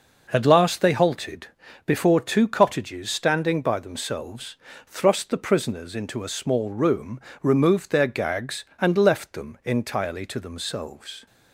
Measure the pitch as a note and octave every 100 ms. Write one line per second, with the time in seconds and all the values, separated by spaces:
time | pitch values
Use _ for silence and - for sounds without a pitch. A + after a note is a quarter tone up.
0 | _ _ - B2 B2 E3 F3 - F3+ D3
1 | F3 C3 - - - _ - - - D3
2 | F3 E3 - G#3 A3+ - G3+ - - F2+
3 | G2 - D#3+ D#3 E3 E3 C3 G2+ F#2 E2+
4 | - F2 E2+ A2 - - - - - -
5 | F#3+ G3 - G#3+ - F#3 - F2 E2+ A2
6 | G#2 A#2 G2 - C#3 B2+ G#2+ G2+ D#3+ G2+
7 | - B2 - - C#3 C3+ D3+ G3 - D3+
8 | C#3 A2+ E2+ F#2 C3+ - - _ F3+ F3+
9 | G3+ D#3+ - - D2 - - A#2+ - G#2+
10 | F2+ E2+ F#2+ A#2+ F#2 E2+ - G#2+ D#2+ -
11 | - - _ _ _